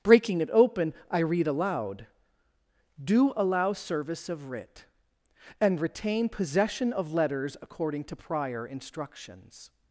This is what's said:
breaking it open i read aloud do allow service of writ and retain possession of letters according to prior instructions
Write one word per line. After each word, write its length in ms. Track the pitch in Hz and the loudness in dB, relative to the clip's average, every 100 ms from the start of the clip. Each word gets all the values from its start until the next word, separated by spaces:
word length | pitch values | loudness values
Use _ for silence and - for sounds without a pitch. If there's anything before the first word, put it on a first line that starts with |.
breaking 380 | - 233 233 175 | 8 6 6 -2
it 80 | 160 | 2
open 420 | 220 240 202 160 - - | 6 6 4 -4 -4 -2
i 100 | 175 | 0
read 280 | 160 175 151 | 2 2 0
aloud 600 | 139 190 147 104 98 110 _ _ _ _ _ _ _ _ - | 0 -2 -4 -6 -8 -16 _ _ _ _ _ _ _ _ -12
do 300 | 139 226 277 | 2 4 4
allow 380 | 240 190 185 190 | 4 2 2 0
service 560 | 202 - 156 147 165 - | -2 -4 -4 -4 -8 -6
of 200 | 165 135 | -8 -8
writ 360 | 123 95 - - _ _ _ _ _ - - | -10 -10 -20 -20 _ _ _ _ _ -20 0
and 200 | 208 175 | 2 2
retain 500 | 160 - 214 214 233 | -2 -4 -4 -2 -2
possession 680 | - 165 160 214 - 240 | -2 -2 0 0 -2 -4
of 200 | 202 160 | -2 -2
letters 440 | 165 156 139 143 - | 0 0 -2 -6 -10
according 440 | - - 160 147 | -18 -6 -4 -4
to 120 | 143 | -8
prior 500 | 175 - 156 139 117 | -14 -6 -4 -4 -6
instructions 1040 | 117 135 - - 143 - - 92 - - - _ _ | -8 -12 -12 -12 -12 -14 -20 -20 -20 -20 -20 _ _